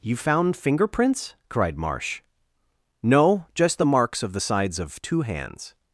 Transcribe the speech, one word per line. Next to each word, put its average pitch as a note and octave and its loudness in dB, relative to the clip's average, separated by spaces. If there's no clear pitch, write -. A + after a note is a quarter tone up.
"You A#2 -2
found E3+ 0
fingerprints?" G#3+ 0
cried E2+ 0
Marsh. D2+ -6
"No, D#3 4
just - 0
the E3 2
marks C3 2
of F#2+ -6
the F#2+ -2
sides G2 -2
of D#2+ -8
two E3 -2
hands. C#2 -8